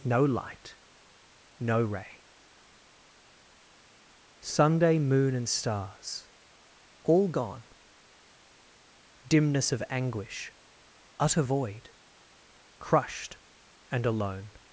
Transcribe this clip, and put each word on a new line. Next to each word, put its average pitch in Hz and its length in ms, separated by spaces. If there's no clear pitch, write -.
no 123 200
light, - 540
no 117 240
ray! 104 400
Sunday, 165 580
moon, 135 380
and 120 120
stars, - 840
all 185 240
gone! 123 360
Dimness 147 440
of 117 180
anguish! 123 640
utter 151 240
void! 123 500
Crushed, - 580
and 123 160
alone! 104 440